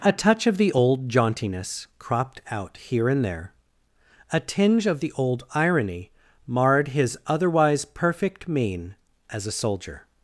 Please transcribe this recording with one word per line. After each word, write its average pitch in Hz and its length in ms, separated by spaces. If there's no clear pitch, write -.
A 202 80
touch 220 360
of 208 100
the 196 160
old 131 380
jauntiness 110 760
cropped 127 420
out 98 280
here 120 320
and 139 140
there, 87 280
a 160 80
tinge 208 480
of 151 140
the 160 160
old 127 260
irony 127 580
marred 135 420
his 131 280
otherwise 156 560
perfect 175 640
mien 95 480
as 104 160
a 107 60
soldier. 92 540